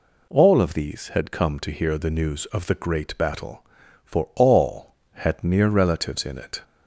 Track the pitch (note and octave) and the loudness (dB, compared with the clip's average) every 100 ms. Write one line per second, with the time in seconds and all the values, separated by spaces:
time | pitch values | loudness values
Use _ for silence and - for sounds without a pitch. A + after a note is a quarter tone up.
0 | _ _ _ C#3+ F#3+ A2+ E2+ D#2+ D2+ - | _ _ _ 4 6 6 2 -2 -6 -10
1 | - - D2+ - E2 C#2+ - - D#2+ D#2 | -4 -4 -4 -2 -2 -2 -8 -4 -2 -2
2 | D#2+ D#2+ D#2+ C#2+ - G#2 - F#2+ F2 D#2+ | -2 0 -2 -4 -6 -6 -4 -4 -2 -4
3 | D2+ - D#2+ D2 - - _ _ _ _ | -4 -4 -4 -4 -12 -14 _ _ _ _
4 | _ E2+ D2+ - B2+ G#2+ B1+ G#1 - _ | _ -4 -4 2 6 6 4 -6 -20 _
5 | _ - E2 - F2 F#2+ G#2+ G#2 F#2 E2 | _ -4 -4 -2 0 2 2 2 2 0
6 | - - C#2+ C2 - - _ _ | -4 -8 -8 -10 -14 -16 _ _